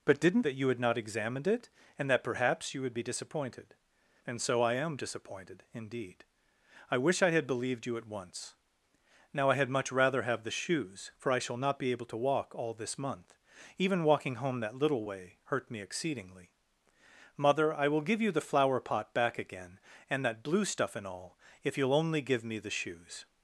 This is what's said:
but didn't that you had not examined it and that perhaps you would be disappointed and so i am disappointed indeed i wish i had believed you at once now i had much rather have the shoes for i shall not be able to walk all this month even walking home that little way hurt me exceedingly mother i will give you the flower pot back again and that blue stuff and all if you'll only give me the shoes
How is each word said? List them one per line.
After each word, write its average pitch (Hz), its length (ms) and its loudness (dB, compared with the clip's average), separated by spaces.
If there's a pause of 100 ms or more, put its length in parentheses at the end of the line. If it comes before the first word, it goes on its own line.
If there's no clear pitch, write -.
but 143 160 6
didn't 180 260 4
that 143 160 0
you 135 140 0
had 120 100 2
not 120 180 2
examined 113 500 -4
it 226 220 0 (280)
and 139 140 -2
that 123 120 4
perhaps 123 520 -2
you 135 60 -6
would 127 120 -4
be 117 100 -4
disappointed - 720 -8 (520)
and 120 140 -6
so 120 200 2
i 120 140 4
am 147 220 -2
disappointed 95 680 -12 (100)
indeed 110 520 -10 (680)
i 135 60 2
wish 165 260 2
i 180 80 4
had 160 160 2
believed 127 400 -2
you 117 100 -4
at 113 100 -10
once 98 480 -12 (760)
now 139 160 4
i 131 60 6
had 135 140 2
much 131 240 0
rather 131 300 4
have 113 200 0
the 110 80 -6
shoes 101 640 -4
for - 140 -2
i 127 80 2
shall 120 180 -6
not 139 220 -2
be 127 140 0
able 120 140 -6
to 117 100 -8
walk 127 400 0
all 117 160 -4
this 107 260 -8
month 120 360 -8 (420)
even 185 260 2
walking 143 320 4
home 127 240 -4
that 110 160 -4
little 131 300 2
way 98 420 -10
hurt - 240 -4
me 117 100 -8
exceedingly 95 760 -8 (840)
mother 147 340 4
i 143 160 0
will 151 140 2
give 208 200 0
you 220 100 0
the 151 100 0
flower 135 400 2
pot - 320 -4
back 120 240 2
again 92 420 -12 (300)
and 135 160 -2
that 113 160 0
blue 180 240 0
stuff - 300 -2
and 104 100 -6
all 92 320 -12 (240)
if 139 160 -2
you'll 135 160 2
only 160 280 2
give 120 220 0
me 113 140 -6
the 101 140 -8
shoes - 540 -10 (180)